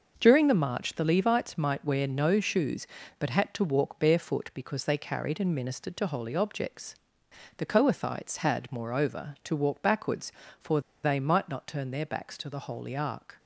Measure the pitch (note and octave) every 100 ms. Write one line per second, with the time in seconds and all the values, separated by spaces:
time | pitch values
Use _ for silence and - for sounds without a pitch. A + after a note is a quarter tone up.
0 | _ _ A3+ C#4+ D4 G3+ C#3 B2 - -
1 | D#3 F3+ F#3+ A#3+ - - D3 C#3 D3+ C#3
2 | C#3 C3+ D3+ G#3 - F#3+ C3+ B2 - -
3 | - _ D3 C#3 - - F#3 C#3 C#3 -
4 | D3+ E3 - C3 - - - C3+ - D3
5 | - B2+ B2+ D#3+ F#3 D3+ B2 C3+ - F3
6 | F#3+ C3+ A2+ D3+ G#3 - - - - -
7 | _ _ _ - - - D#3+ G#3+ C#4 -
8 | B2+ B2 - - D#3 B2 B2+ B2 A#2 B2+
9 | D3 D#2+ D3 C#3+ - D3+ C#3+ - G3 G#3+
10 | - A#2 - - - - - D3+ - _
11 | D3+ C#3 C#3 F3+ - C#3+ - D3+ C3 C3
12 | D#3 - - - C#3 C#3+ - A#2+ A#2+ C3+
13 | D3 A2 - -